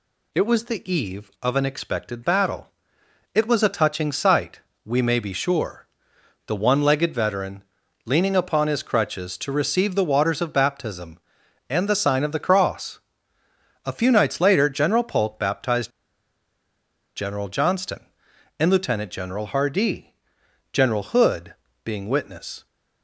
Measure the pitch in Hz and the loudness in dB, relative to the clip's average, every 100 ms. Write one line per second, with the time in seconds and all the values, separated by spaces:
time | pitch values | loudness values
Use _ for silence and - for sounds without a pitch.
0 | _ _ _ 165 208 226 226 233 - 180 | _ _ _ -2 2 0 0 -8 -2 -2
1 | 101 95 - _ 127 127 135 135 - 90 | -2 -8 -12 _ -2 0 -2 -6 -4 -4
2 | - 120 143 190 180 80 - _ _ _ | -4 -6 -2 0 0 -4 -12 _ _ _
3 | _ _ _ - 214 226 202 - 151 - | _ _ _ -2 2 2 2 2 0 2
4 | 151 139 196 156 85 - _ _ 104 123 | -4 0 2 2 0 -16 _ _ -2 0
5 | 120 120 101 90 - 175 87 - _ _ | 2 0 -2 -4 -2 -2 -2 -8 _ _
6 | _ _ _ _ - 104 110 143 147 147 | _ _ _ _ -6 0 2 4 4 2
7 | 165 131 107 98 98 98 _ _ _ _ | 0 0 -2 -2 -6 -10 _ _ _ _
8 | - 143 196 190 180 156 151 143 - 117 | -2 0 2 0 0 0 0 -2 0 0
9 | 104 - 90 - - 139 139 180 202 185 | 0 -4 -10 -8 -4 -2 -2 0 0 0
10 | 170 139 160 156 165 143 139 - 113 90 | 0 2 2 -2 -2 0 0 -2 -8 -8
11 | 82 82 _ _ _ _ _ 147 202 202 | -12 -14 _ _ _ _ _ -4 -2 0
12 | - 131 147 147 - 190 151 - - - | 2 0 0 -4 2 4 4 -2 -14 -16
13 | _ _ _ _ _ _ _ _ - - | _ _ _ _ _ _ _ _ -10 0
14 | 247 233 143 - 185 175 143 139 156 226 | 4 4 2 2 4 4 2 2 0 0
15 | 240 123 107 - 98 104 - 120 113 _ | 0 0 0 -2 -4 -2 -2 -2 -4 _
16 | _ _ _ _ _ _ _ _ _ _ | _ _ _ _ _ _ _ _ _ _
17 | _ - 101 104 101 117 151 190 - 80 | _ -8 -6 -4 -4 0 0 0 -6 -10
18 | _ _ _ _ _ - 165 190 190 107 | _ _ _ _ _ 0 2 2 2 -2
19 | 104 - 92 98 107 135 143 156 226 110 | -2 -6 -6 -4 -2 0 0 0 -2 -2
20 | _ _ _ _ _ _ _ - 131 107 | _ _ _ _ _ _ _ 2 2 2
21 | - 247 202 90 85 - _ _ - 107 | 0 2 2 2 -10 -20 _ _ -8 -6
22 | 98 139 - 90 - - _ _ _ _ | -2 -2 -2 -14 -14 -16 _ _ _ _